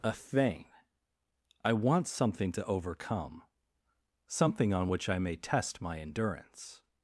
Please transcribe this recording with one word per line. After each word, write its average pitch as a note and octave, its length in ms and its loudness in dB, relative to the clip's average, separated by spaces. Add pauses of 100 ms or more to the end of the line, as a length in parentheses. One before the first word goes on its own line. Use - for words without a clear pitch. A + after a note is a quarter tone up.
a A2+ 80 2
thing B2+ 540 0 (960)
I A2+ 100 4
want B2+ 340 4
something G2+ 460 0
to G#2 120 -4
overcome, E2 800 -4 (800)
something A2 480 2
on F#2 160 2
which F#2 220 0
I F#2 80 2
may F2 180 0
test - 460 -2
my E2+ 180 -6
endurance. E2 840 -6 (220)